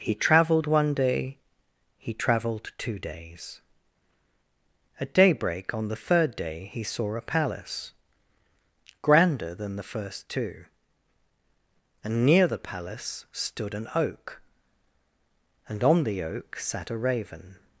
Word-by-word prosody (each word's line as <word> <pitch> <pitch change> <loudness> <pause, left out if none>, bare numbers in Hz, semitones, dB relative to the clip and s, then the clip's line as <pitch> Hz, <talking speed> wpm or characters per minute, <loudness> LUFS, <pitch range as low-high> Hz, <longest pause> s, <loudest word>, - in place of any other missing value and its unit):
He 110 - -1
travelled 160 +5 +5
one 150 -1 +3
day, 130 0 0 0.6
he 115 - -7
travelled 115 -1 -1
two 115 -4 -4
days; 85 -1 -11 1.4
at - - -6
daybreak 120 - +4
on 110 -1 -3
the 110 - -3
third 160 +3 +2
day 85 +5 -7
he 115 - -5
saw 110 0 -3
a 115 - -5
palace 150 +4 -3 1.1
grander 150 - +5
than 100 +1 -7
the 100 - -7
first 100 -2 -8
two, - - -5 1.4
and 115 +3 0
near 180 +6 +7
the - - -4
palace 90 -1 -8
stood 105 0 -4
an 110 +2 -7
oak, - - -3 1.3
and 105 +1 -5
on 160 +5 +6
the 100 -7 -3
oak 80 - -8
sat - - -4
a 115 - -4
raven. 105 -7 -4
115 Hz, 125 wpm, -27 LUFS, 100-150 Hz, 1.4 s, near